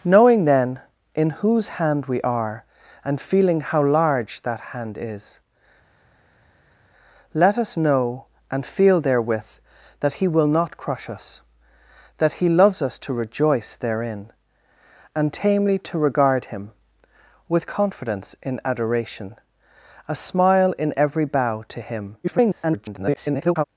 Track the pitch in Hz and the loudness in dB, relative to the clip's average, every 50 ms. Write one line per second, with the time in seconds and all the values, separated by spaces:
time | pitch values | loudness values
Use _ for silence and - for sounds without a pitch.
0 | - 175 185 208 233 247 240 220 170 147 139 135 123 123 127 131 - _ _ _ | 2 6 6 8 8 8 6 6 4 4 4 4 2 0 -4 -8 -14 _ _ _
1 | _ _ _ 151 156 160 147 - - 214 233 233 208 - - - 170 151 147 147 | _ _ _ 0 0 0 0 0 0 2 2 2 0 -4 -4 -2 0 0 0 -2
2 | 131 131 127 123 - 123 120 117 113 107 107 113 _ _ _ _ - - - - | -2 -2 -4 -2 -2 -2 -2 -2 -4 -6 -6 -10 _ _ _ _ -20 -20 -20 -10
3 | _ 139 143 139 - - 190 196 190 180 170 156 143 - - 156 143 143 143 156 | _ -4 -4 -4 -2 0 2 4 4 4 2 0 -2 0 0 2 2 4 4 2
4 | 165 156 139 127 113 - - - - 127 117 110 - - - 123 117 110 104 - | 2 2 0 -2 -2 -6 -10 -8 -6 -6 -6 -6 -10 -14 -12 -10 -10 -10 -8 -8
5 | 98 113 107 101 - - - - _ _ _ _ _ _ _ _ _ _ _ _ | -8 -8 -8 -10 -14 -18 -20 -20 _ _ _ _ _ _ _ _ _ _ _ _
6 | _ _ _ _ _ _ _ _ _ _ _ _ _ _ _ _ _ _ _ _ | _ _ _ _ _ _ _ _ _ _ _ _ _ _ _ _ _ _ _ _
7 | _ _ _ - _ _ - 156 170 196 208 240 226 - - 170 160 151 139 131 | _ _ _ -20 _ _ 2 4 4 4 4 2 -4 -2 -2 0 2 2 2 2
8 | 123 120 123 127 - _ _ _ _ _ 135 139 139 - - - 196 196 190 170 | 0 -2 -6 -10 -14 _ _ _ _ _ -6 -6 -6 -6 0 4 4 6 6 4
9 | 135 139 127 120 113 117 113 107 - - - _ _ _ _ - - - _ _ | 2 2 2 2 2 0 -2 -4 -4 -12 -20 _ _ _ _ -20 -20 -20 _ _
10 | - 143 - - 190 185 156 160 151 147 151 160 170 156 - - - - 135 - | -2 -2 0 0 -2 2 2 2 2 4 2 0 0 -2 -8 -10 -8 -8 -6 -6
11 | - - 107 104 - - - - _ _ _ _ _ _ _ _ _ _ - - | -8 -12 -12 -12 -12 -16 -18 -18 _ _ _ _ _ _ _ _ _ _ -20 -20
12 | - _ _ _ 156 151 - - 175 170 165 170 190 208 190 - 156 123 - - | -20 _ _ _ 0 0 0 0 2 2 6 6 6 4 4 0 -4 -4 -4 -6
13 | - - 131 117 117 113 - - 151 156 143 120 - - - - - 117 110 110 | -6 -6 -4 -4 -6 -6 -2 0 2 2 2 0 -2 -8 -8 -6 -4 -4 -2 -2
14 | 117 117 110 104 101 107 _ _ _ _ _ _ _ _ _ _ _ _ - - | -4 -6 -8 -10 -12 -16 _ _ _ _ _ _ _ _ _ _ _ _ -20 -20
15 | - _ _ 156 151 151 - - - 208 202 202 202 202 196 190 - - - 165 | -20 _ _ -2 -2 -2 -2 0 0 0 2 2 2 0 0 -2 -4 -6 -2 0
16 | 151 143 120 151 139 135 131 127 - - 117 101 101 107 _ _ _ _ _ _ | 0 2 2 4 2 4 2 0 -4 -6 -10 -10 -10 -12 _ _ _ _ _ _
17 | _ _ _ _ _ _ _ _ _ _ 165 170 - - - - 202 196 - - | _ _ _ _ _ _ _ _ _ _ -2 -2 -2 -4 -2 -2 -2 -2 -2 -6
18 | 135 120 104 98 95 - - _ - 143 131 - _ 131 127 117 113 113 120 120 | -6 -4 -4 -6 -6 -12 -16 _ -6 -6 -6 -4 _ -4 -4 -2 -2 0 0 -2
19 | 117 - - - 107 95 110 _ _ _ _ _ _ _ _ _ _ - - - | -2 -4 -10 -12 -12 -14 -14 _ _ _ _ _ _ _ _ _ _ -20 -20 -20
20 | - - 151 - - - - 180 180 185 190 190 185 185 - - 151 151 - - | -8 -6 -4 -4 -4 -2 0 2 4 4 4 4 4 2 0 0 -4 -2 0 0
21 | 147 143 - 160 156 139 - 139 127 120 110 110 110 _ - 123 110 - 120 107 | 0 0 0 -2 -2 0 0 -2 0 0 -4 -6 -8 _ -12 -12 -10 -8 -8 -8
22 | 104 101 110 _ - 175 - 262 247 220 180 - - 160 160 - _ 110 101 95 | -8 -10 -14 _ -8 -2 0 2 2 2 0 -2 -2 -4 -4 -4 _ -14 -12 -4
23 | 98 - 143 - - 147 147 131 - 175 170 160 147 _ _ | -4 -4 -2 -2 -2 -4 -4 0 0 -2 0 0 -4 _ _